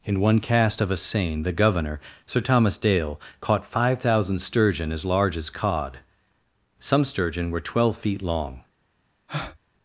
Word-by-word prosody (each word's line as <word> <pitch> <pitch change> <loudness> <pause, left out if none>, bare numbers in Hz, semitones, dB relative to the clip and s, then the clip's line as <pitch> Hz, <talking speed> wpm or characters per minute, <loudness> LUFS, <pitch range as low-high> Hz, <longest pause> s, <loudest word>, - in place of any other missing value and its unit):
In 100 -2 -1
one 110 +2 +4
cast 110 -1 +2
of 105 - +1
a 95 - -1
seine 85 -4 -1
the 90 - -1
governor, 85 -6 +1 0.3
Sir 125 - -1
Thomas 120 -4 +3
Dale, 85 -8 0 0.2
caught - - 0
five 120 +2 +1
thousand 110 -6 +1
sturgeon 95 -5 +1
as 80 +1 -5
large 95 -1 +1
as 80 0 -2
cod. - - -3 0.8
Some 140 +1 +3
sturgeon 85 -9 -1
were 85 0 -3
twelve 115 +3 +1
feet 100 -1 -3
long. 75 -8 -4
100 Hz, 150 wpm, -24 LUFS, 85-110 Hz, 0.8 s, one